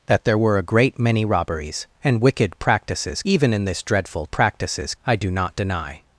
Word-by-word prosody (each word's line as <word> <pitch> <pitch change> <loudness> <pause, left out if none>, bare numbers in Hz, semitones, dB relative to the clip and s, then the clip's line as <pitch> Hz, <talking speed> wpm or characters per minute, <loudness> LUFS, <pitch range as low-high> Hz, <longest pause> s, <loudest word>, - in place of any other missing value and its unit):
That - - +2
there 105 - +4
were 110 -2 +3
a 95 - 0
great 115 +9 +3
many 115 -2 +2
robberies 85 -7 -3 0.2
and 125 -6 +2
wicked 120 -7 +2
practices - - -1
even 175 -11 +3
in 100 -2 -1
this 95 -4 -3
dreadful - - -2
practices - - -1
I 120 - +2
do 100 -2 -4
not 90 -1 -3
deny. 90 -8 -5
105 Hz, 185 wpm, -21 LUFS, 90-115 Hz, 0.2 s, there